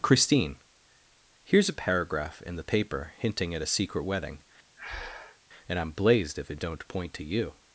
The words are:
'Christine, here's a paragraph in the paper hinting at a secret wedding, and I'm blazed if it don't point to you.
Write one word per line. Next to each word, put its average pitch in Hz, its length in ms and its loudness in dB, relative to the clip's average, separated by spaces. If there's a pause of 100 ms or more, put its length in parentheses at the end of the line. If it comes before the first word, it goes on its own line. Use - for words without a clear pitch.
'Christine, 120 540 4 (880)
here's 196 260 4
a 170 40 -6
paragraph 82 680 -2
in 87 140 -8
the 82 80 -8
paper 73 560 -2
hinting 95 340 -2
at 80 80 -4
a 78 60 -4
secret - 360 -2
wedding, 92 400 -4 (1300)
and 90 100 -2
I'm 80 140 -4
blazed 98 440 4
if 71 140 -8
it 76 80 -6
don't 80 300 -6
point 87 260 -6
to 78 100 -10
you. 87 280 -2 (220)